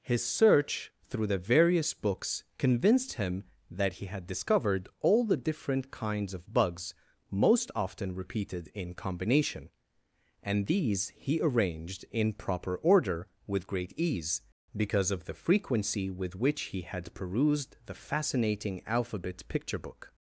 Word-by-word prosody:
His 120 -1 0
search 145 - +4
through 110 -4 -3
the 100 -1 +1
various 160 - +5
books 100 -3 -2
convinced 210 - +4
him 95 -4 -3 0.3
that 95 +1 0
he 100 - -9
had 95 -2 -8
discovered 95 +1 +1
all 225 +5 +5
the 215 - +2
different 135 -4 -3
kinds 105 -4 -3
of 90 -1 -11
bugs 85 -1 +1 0.4
most 230 - +4
often 95 -1 -3
repeated 95 -2 -5
in 90 -4 -7
combination, 95 +12 0 0.7
and 100 0 0
these 110 - +1
he 150 +4 -2
arranged 95 - 0
in 110 -1 +1
proper 90 -3 -3
order 160 - +4 0.2
with 100 -2 -3
great 90 -1 -4
ease 130 - 0 0.3
because 100 -2 +1
of 90 -3 -4
the - - -7
frequency 115 - +1
with 95 -1 -6
which 140 +8 +1
he 95 - -3
had 90 +1 -8
perused 135 +10 0
the - - -9
fascinating 110 -10 -1
alphabet 105 -6 -3
picture - - -3
book. - - -14
105 Hz, 140 wpm, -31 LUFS, 95-135 Hz, 0.7 s, various